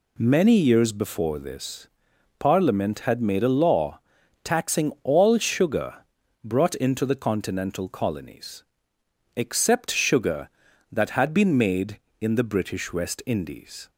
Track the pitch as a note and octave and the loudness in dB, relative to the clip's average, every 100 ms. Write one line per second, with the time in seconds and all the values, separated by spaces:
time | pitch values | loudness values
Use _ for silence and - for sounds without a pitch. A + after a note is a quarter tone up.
0 | _ - A#2 D3 G#3+ A3+ C#3+ A2+ A#2 G#2 | _ -2 2 4 6 6 6 4 4 -2
1 | G#2+ - D#2+ D2+ C2+ C2+ - - - _ | -8 -4 -4 -4 -10 -12 -14 -14 -20 _
2 | _ _ _ _ C#3 F3+ E3+ G2+ G2+ G#2+ | _ _ _ _ 2 4 4 2 -2 -2
3 | - A#2+ G#2+ G2 B2 C3 E3 G2 D2+ - | -2 0 0 0 0 2 2 2 0 -8
4 | _ _ _ _ - E3 - - D3+ - | _ _ _ _ -2 -2 0 -2 -2 -4
5 | - D3+ G#3 A#3 - - F3+ F#2+ C2 - | 0 4 4 4 0 0 0 0 -6 -12
6 | _ _ _ _ A2+ B2 F3 - C3 C3 | _ _ _ _ -2 2 2 2 -2 0
7 | C3 C#3 - G#2+ G2+ F#2+ F#2+ - F#2 - | -2 -2 -2 -2 -4 -4 -4 -6 -8 -4
8 | G#2 C#2+ B1 - - - _ _ _ _ | -4 -4 -12 -18 -18 -20 _ _ _ _
9 | _ _ _ - A#2+ - - B2+ - - | _ _ _ -8 -4 0 2 2 0 -2
10 | - C#3 F#2+ D2+ C2+ _ _ _ _ A2 | 2 2 2 -4 -10 _ _ _ _ -4
11 | G#2+ - C#3 D#3+ G3+ C3+ G#2+ F#2 G2+ G#2 | -2 0 0 2 2 4 2 0 -4 -8
12 | _ _ A2 A2+ A#2 G2+ - F#2 - F2 | _ _ -2 0 0 -2 -2 -8 -6 -6
13 | F2 - - A2 D#2 B1 - - - | -6 -8 -4 -4 -4 -12 -16 -20 -20